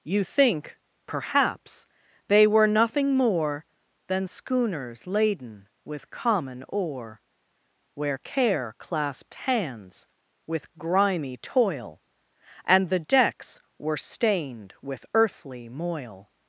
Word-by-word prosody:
You 200 +6 0
think, 195 - +2 0.3
perhaps, - - -1 0.4
they 210 +1 +8
were 215 0 +6
nothing 230 +6 +3
more 165 - +1 0.4
Than 190 +1 -1
schooners 180 - -3
laden 180 - -1 0.2
with 150 -1 -9
common 135 - -1
ore? 130 - -5 0.7
Where 145 -2 -2
Care 175 - 0
clasped 150 -5 -5
hands 135 - -4 0.4
with 160 -2 -6
grimy 170 -6 +1
Toil, 175 - -1 0.6
And 185 -1 +5
the 185 - +2
decks 260 - +2 0.2
were 155 0 -3
stained 140 - -2
with 135 -1 -8
earthly 135 - 0
moil 130 - -7
165 Hz, 100 wpm, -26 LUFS, 135-210 Hz, 0.7 s, they